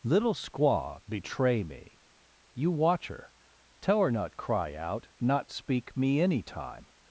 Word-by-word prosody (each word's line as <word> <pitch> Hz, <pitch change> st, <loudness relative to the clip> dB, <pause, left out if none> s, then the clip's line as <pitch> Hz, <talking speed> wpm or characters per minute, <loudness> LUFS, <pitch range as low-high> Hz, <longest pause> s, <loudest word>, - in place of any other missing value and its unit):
"Little 205 Hz, -, +4 dB
squaw 145 Hz, -6 st, 0 dB
betray 115 Hz, +3 st, 0 dB
me. 75 Hz, -6 st, -15 dB, 0.5 s
You 160 Hz, +8 st, +1 dB
watch 170 Hz, +2 st, +2 dB
her. 485 Hz, +1 st, -13 dB, 0.5 s
Tell 200 Hz, +2 st, +4 dB
her 195 Hz, -, +4 dB
not 110 Hz, -3 st, -3 dB
cry 90 Hz, -11 st, -2 dB
out, 85 Hz, +6 st, -5 dB
not 135 Hz, +3 st, +1 dB
speak 125 Hz, -3 st, -3 dB
me 135 Hz, +2 st, +3 dB
any 170 Hz, -, +3 dB
time. -, -, -11 dB
135 Hz, 145 wpm, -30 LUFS, 110-170 Hz, 0.5 s, Little